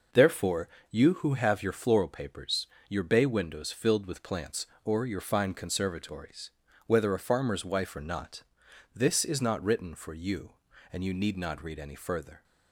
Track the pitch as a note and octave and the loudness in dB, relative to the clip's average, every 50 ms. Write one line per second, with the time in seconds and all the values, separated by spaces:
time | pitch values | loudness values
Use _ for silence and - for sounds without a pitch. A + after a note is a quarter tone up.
0 | _ _ _ A#2+ C3+ D#3+ - - - F#2+ F2 E2 E2 _ - - _ _ - A2 | _ _ _ 8 8 8 6 2 0 0 0 0 -4 _ -14 -20 _ _ 2 6
1 | B2+ E3 F3+ - - D3+ C3+ B2+ A#2 G#2+ G#2 G2 - F#2+ - - - B2 A2+ G#2 | 6 6 6 4 0 -2 0 2 2 2 2 2 0 -4 -4 -2 2 4 4 4
2 | F2+ D#2 - - C#2+ C#2 _ D#2+ - - - - - _ _ _ _ _ G2+ G2+ | 4 0 -4 -10 -12 -10 _ -14 -6 -4 -4 -6 -6 _ _ _ _ _ -4 -4
3 | F2+ D#2+ A2+ A2+ C#3 C#3 A2+ G#2 F2+ D#2 D#2 D2+ D2+ - - - - A2+ A2 G#2+ | 0 4 4 6 6 4 2 0 -2 -2 -8 -10 -10 -10 -10 0 2 4 4 4
4 | G2+ F#2 E2+ - - - G2 F2 D2+ - - - - _ _ _ _ A2+ G#2+ A2 | 0 -6 -10 -10 -6 -6 -6 -6 -6 -8 -8 -10 -10 _ _ _ _ -2 -2 -2
5 | B2+ B2+ G#2 F#2 - - A2 G#2 G2+ F#2+ F#2 - - F2 - - G2+ F#2+ E2+ E2 | -2 -4 -6 -6 -4 0 0 0 0 0 -4 -6 -6 -4 -2 -2 -2 -2 -2 -6
6 | - - D2+ D2 D2 - - - - - _ _ _ _ _ _ _ - A2+ A2+ | -10 -12 -14 -14 -14 -16 -16 -16 -16 -16 _ _ _ _ _ _ _ 4 4 4
7 | G#2 G#2 F#2+ F2+ - - B2 B2+ C3+ A#2+ G2+ F2+ - F2+ F2+ G2 F#2+ - - D2 | 4 2 -2 -2 0 0 0 0 2 -2 -2 -4 -4 -2 -2 -2 -2 -4 -8 -10
8 | D2 D#2+ F2 D#2 - - - - _ _ _ _ _ - - - - _ _ G2 | -8 -6 -6 -6 -8 -10 -16 -18 _ _ _ _ _ -20 -20 -20 -20 _ _ 0
9 | A#2+ D#3 - - - - D#3 C3 B2 A2+ A2 D#2 F2+ G2 A#2 - F#2 F2 D#2 - | 0 2 2 0 -2 -2 -2 0 0 0 -2 0 0 0 0 0 -2 -12 -14 -12
10 | - E2 D#2 D#2+ E2+ G2 F#2+ D2+ - - _ _ _ _ _ - - - - F2+ | -12 -12 -10 -6 -4 -4 -4 -4 -6 -12 _ _ _ _ _ -20 -20 -12 -8 -6
11 | F#2 F#2+ F#2 F#2 G2+ G#2 G2 F#2 F2 E2 D2+ D2 - D#2+ D#2+ D2+ D2+ C#2+ C#2+ - | -4 -4 -2 0 -2 -2 -2 -2 -6 -6 -6 -6 -8 -10 -10 -10 -12 -14 -14 -12
12 | - - F2+ E2 - - E2+ - _ _ _ _ _ _ | -6 -4 -4 -4 -6 -10 -20 -20 _ _ _ _ _ _